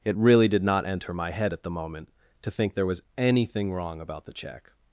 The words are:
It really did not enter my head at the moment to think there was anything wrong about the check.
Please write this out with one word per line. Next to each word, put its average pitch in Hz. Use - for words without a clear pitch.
It 101
really 113
did 98
not 98
enter 92
my 87
head 101
at 82
the 90
moment 80
to -
think 104
there 98
was 92
anything 120
wrong 85
about 78
the 80
check. -